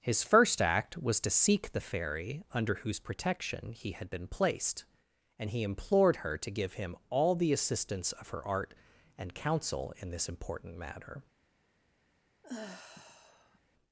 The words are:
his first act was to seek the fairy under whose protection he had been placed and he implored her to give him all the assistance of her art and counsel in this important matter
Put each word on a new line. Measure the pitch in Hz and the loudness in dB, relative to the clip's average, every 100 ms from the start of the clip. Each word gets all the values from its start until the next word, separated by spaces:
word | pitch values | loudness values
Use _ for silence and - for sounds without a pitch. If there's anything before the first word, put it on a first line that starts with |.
his | - 113 | 0 -2
first | - 220 240 - | 6 8 8 4
act | 90 87 - - | 4 4 0 -4
was | 120 107 | 0 0
to | 101 | 2
seek | - - 104 - | 4 4 4 2
the | 107 | -6
fairy | - 87 80 78 92 143 - | -4 -4 -2 -4 -4 -8 -2
under | 120 107 | 0 0
whose | 98 107 104 | 0 -2 -4
protection | - - 175 180 - - 117 | -6 -4 -2 -2 -6 -6 -8
he | 113 104 | -8 -8
had | 90 95 | -8 -8
been | 87 90 | -8 -8
placed | - 185 - - - - _ _ _ _ - | 0 0 2 -4 -6 -14 _ _ _ _ -8
and | 110 | -4
he | 120 | -2
implored | 104 98 - 196 190 - | -2 -2 2 6 6 4
her | 78 78 | -2 -4
to | - | -4
give | 104 95 | -2 -4
him | - 90 85 _ | -4 -6 -8 _
all | 127 165 | 2 4
the | 175 170 | 4 4
assistance | 135 - 113 - 98 - | 2 2 -2 -2 -2 -4
of | - - | -6 -8
her | 87 | -6
art | 101 95 101 - - - - | -2 -2 -2 -10 -20 -20 -20
and | - 92 | -10 -10
counsel | - 147 160 - 67 67 - | -4 0 0 0 -4 -4 -6
in | 92 | -6
this | 85 - | -4 -4
important | 87 - - 90 | -4 -6 -8 -10
matter | 82 82 - - 139 - _ _ _ _ _ _ _ _ _ _ _ 302 233 208 185 - - - - - - _ _ _ _ _ | -10 -10 -10 -12 -14 -14 _ _ _ _ _ _ _ _ _ _ _ -14 -12 -10 -14 -18 -20 -20 -20 -20 -20 _ _ _ _ _